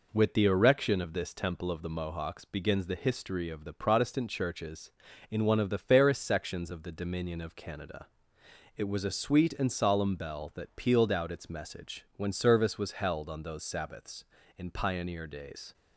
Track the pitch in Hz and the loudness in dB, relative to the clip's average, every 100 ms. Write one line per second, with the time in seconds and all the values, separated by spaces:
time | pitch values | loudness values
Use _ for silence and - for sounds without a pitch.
0 | _ 107 107 - 101 92 117 139 - 98 | _ 2 4 6 6 8 6 6 2 0
1 | 85 87 78 - 95 87 87 82 82 80 | 0 -4 -6 -4 -4 -2 -4 -4 -4 -6
2 | 80 80 76 - - 101 98 101 87 92 | -6 -4 -6 -8 -8 -4 0 0 -2 -2
3 | 131 - - 92 85 80 78 - - 110 | -2 -4 -6 -4 -4 -6 -12 -6 2 2
4 | 120 - 113 - 90 - 80 80 - _ | 2 -2 -6 -4 -4 -4 -10 -12 -18 _
5 | - - - 107 107 110 98 98 _ 131 | -20 -20 -6 0 2 2 2 -4 _ 8
6 | 139 135 - 101 - 90 85 85 85 82 | 8 2 0 -2 0 -6 -6 -8 -10 -6
7 | 87 90 90 85 82 - - 76 73 - | -4 -4 -4 -6 -10 -12 -12 -12 -12 -14
8 | - _ _ _ - - - - 101 101 | -16 _ _ _ -20 -20 -20 -6 -2 -2
9 | 98 - - 147 160 - 131 - 107 101 | -2 -4 4 4 4 2 -2 2 2 4
10 | 101 90 80 76 76 - 80 - 123 120 | 2 0 -4 -6 -8 -10 -12 -2 4 6
11 | 110 92 85 85 - 80 76 - - - | 6 2 -2 -8 -8 -10 -8 -14 -12 -14
12 | - - 101 - 123 113 110 - 101 - | -16 -4 -4 2 6 6 4 0 -6 -2
13 | 98 80 76 78 80 80 - 85 78 - | -2 -2 -4 -8 -8 -8 -6 -6 -6 -10
14 | - - _ _ _ - 87 - 101 90 | -16 -18 _ _ _ -12 -8 -4 -2 -2
15 | 87 85 80 71 69 - - _ _ | -4 -6 -10 -10 -12 -14 -18 _ _